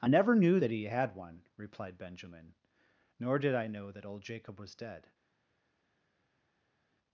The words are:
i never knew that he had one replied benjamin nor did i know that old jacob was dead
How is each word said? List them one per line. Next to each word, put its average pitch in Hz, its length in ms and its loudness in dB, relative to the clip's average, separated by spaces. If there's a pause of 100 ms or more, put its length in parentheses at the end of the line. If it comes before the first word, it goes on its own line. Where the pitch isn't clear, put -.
i 120 60 4
never 190 300 6
knew 185 240 6
that 139 100 4
he 110 140 -2
had 113 320 -2
one 87 320 -14 (100)
replied 98 400 -12
benjamin 87 560 -16 (680)
nor 127 200 0
did 139 160 2
i 113 120 0
know 101 240 -10
that 98 140 -18
old 101 160 -10
jacob 107 380 -14
was 101 160 -16
dead 101 340 -14 (2000)